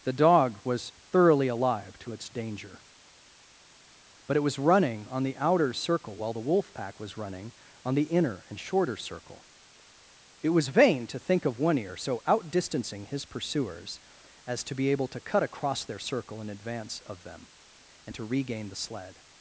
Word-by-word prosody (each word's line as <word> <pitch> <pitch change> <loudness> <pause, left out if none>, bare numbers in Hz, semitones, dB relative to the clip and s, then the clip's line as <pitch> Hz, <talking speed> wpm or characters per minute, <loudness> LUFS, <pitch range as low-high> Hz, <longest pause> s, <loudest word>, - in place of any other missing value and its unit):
The 130 - -1
dog 150 -5 +7
was 125 -1 -3 0.2
thoroughly 165 -7 +7
alive 115 -6 -1
to 120 - -11
its 110 - -9
danger, 105 -5 -9 1.4
but 140 - +1
it 150 - +3
was 145 -1 0
running 140 - +4
on 130 +1 -1
the 135 0 -3
outer 155 -2 +3
circle 160 -8 -2
while 110 +3 -5
the 115 - -7
wolf 170 - 0
pack - - -10
was 105 -2 -11
running 105 +2 -10 0.3
on 130 +1 0
the 145 +1 +3
inner 155 - 0
and 105 - -11
shorter 190 -2 0
circle. - - -11 1.0
It 155 - +2
was 165 -5 +3
vain 185 - +6
to 130 - -8
think 180 +4 +1
of 130 -5 -1
One 155 -1 +3
Ear 95 -5 -9
so - - -3
outdistancing 150 - 0
his 140 +3 -6
pursuers - - -5 0.5
as 125 -1 -4
to 140 - -7
be 135 +1 0
able 135 -2 +1
to - - -9
cut - - +1
across - - -3
their - - -10
circle 110 +1 -6
in 105 - -9
advance 110 +2 -8
of 95 -4 -14
them - - -16 0.6
and - - -13
to - - -8
regain 120 -3 -4
the 95 - -13
sled. - - -8
130 Hz, 180 wpm, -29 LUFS, 110-150 Hz, 1.4 s, dog